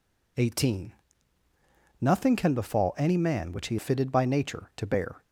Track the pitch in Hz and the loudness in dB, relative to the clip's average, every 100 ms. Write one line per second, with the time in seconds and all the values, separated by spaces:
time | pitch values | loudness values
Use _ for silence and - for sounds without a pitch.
0 | _ _ _ - 120 - 135 95 104 _ | _ _ _ 0 0 2 0 -2 -8 _
1 | _ _ _ _ _ _ _ _ _ _ | _ _ _ _ _ _ _ _ _ _
2 | 127 185 262 247 175 123 107 113 92 - | 2 4 4 4 2 0 0 2 0 0
3 | 151 180 170 147 85 87 - 110 - 131 | 0 2 0 -2 -4 -8 -4 -6 -2 -2
4 | 131 131 127 143 139 - - - 101 101 | 2 0 2 0 -2 -10 -14 -10 -2 -2
5 | 85 - _ | -2 -12 _